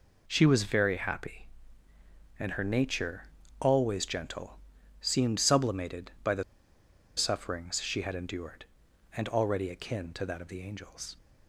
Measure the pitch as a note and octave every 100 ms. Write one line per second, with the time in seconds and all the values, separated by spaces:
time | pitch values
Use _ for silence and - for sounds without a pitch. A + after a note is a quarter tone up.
0 | _ _ - - D#3 B2+ G2 G#2+ G2+ F2+
1 | - - - - - - - - - -
2 | - - - - G#2 G2 G2 A#2 C3 -
3 | F2 F2 - - - - C3+ C3+ A#2+ G2
4 | - F2+ D#2+ - - - - - - -
5 | - - B2 G#2+ - C#3 B2+ F#2+ F2 F2
6 | F2 - - G2 F#2 _ _ _ _ -
7 | - - - G2+ - F2 F2 - - G#2+
8 | F#2+ F#2 F2 F2+ E2 - - - - _
9 | - - G#2+ A#2 G#2+ G2 F#2 F2+ - A2
10 | E2+ E2 F#2 E2+ E2+ F#2 F#2+ G#2 G2 -
11 | - - - -